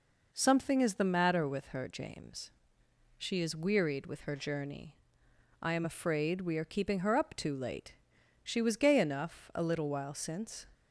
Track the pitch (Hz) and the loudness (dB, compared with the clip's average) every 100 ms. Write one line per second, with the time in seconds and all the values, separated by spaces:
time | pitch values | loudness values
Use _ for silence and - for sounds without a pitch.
0 | _ _ _ - - 269 - 269 247 185 | _ _ _ 0 4 4 4 2 2 2
1 | 190 180 180 180 143 135 - 131 127 - | 2 4 4 4 0 -4 -6 -8 -8 -10
2 | 120 - 58 - - _ _ _ _ _ | -12 -12 -14 -14 -16 _ _ _ _ _
3 | _ _ - 185 165 156 175 208 165 139 | _ _ -4 -2 -2 -2 2 2 2 0
4 | - 151 - 143 147 143 143 143 151 _ | -6 -10 -6 -6 -4 -4 -4 -10 -14 _
5 | _ _ _ _ _ _ 165 170 165 - | _ _ _ _ _ _ -2 0 -2 -2
6 | 170 151 156 185 180 160 160 - 196 196 | 0 2 2 0 -2 -2 -2 -2 0 0
7 | 196 247 311 - 156 139 120 71 - - | 4 2 2 -4 -4 -2 -4 -6 -10 -20
8 | _ _ _ _ - 233 233 214 285 285 | _ _ _ _ -4 0 0 4 6 6
9 | 156 139 160 - - - 165 165 147 143 | 4 0 -6 -10 -8 -2 0 0 0 -2
10 | 139 147 - 165 220 - - - _ | -4 -8 -6 -6 -8 -10 -16 -20 _